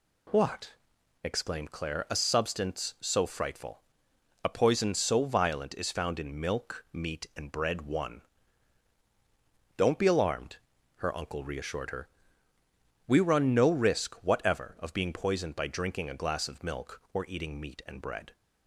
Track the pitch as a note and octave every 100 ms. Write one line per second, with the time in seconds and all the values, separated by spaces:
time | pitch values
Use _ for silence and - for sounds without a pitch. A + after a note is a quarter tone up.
0 | _ _ - G#3 G3 - - - _ _
1 | _ _ - - - D#2+ D2+ - D2+ D2+
2 | - - - A#2+ A2 - F#2+ - - -
3 | - G#2 F2 - C#2+ - A#1+ G#1+ _ _
4 | _ _ _ _ - - A#2 A#2 G#2+ F#2+
5 | - A#2 C#3 A#2+ F2 D2 C#2 - F2 -
6 | F2 F2 D2 D2 E2 A2+ - - _ E2
7 | E2 D#2+ - - D2 D2+ D#2 F2 D2 D#2
8 | C2 A#1 _ _ _ _ _ _ _ _
9 | _ _ _ _ _ _ _ - G2+ D#3
10 | F#3 E3+ F#2+ B1+ - - _ _ _ _
11 | F#2 D#2 D#2+ D2 C#2 C#2 - D2 C2 B1+
12 | - _ _ _ _ _ _ _ _ _
13 | - C#3 F3 D3+ C#3 A#2+ C3+ E3 A2+ E2+
14 | - - F2+ G#2+ G#2 F2 - - F2 G2+
15 | F2+ D#2+ G2 G2 F2 D#2 D2+ - F#2 F#2
16 | D2+ C#2 D#2+ D2+ - C#2 F2 C2 - -
17 | _ F#2+ F2 F2 D#2 D2 D2+ C2+ - C#2
18 | C2 A1 - _ _ _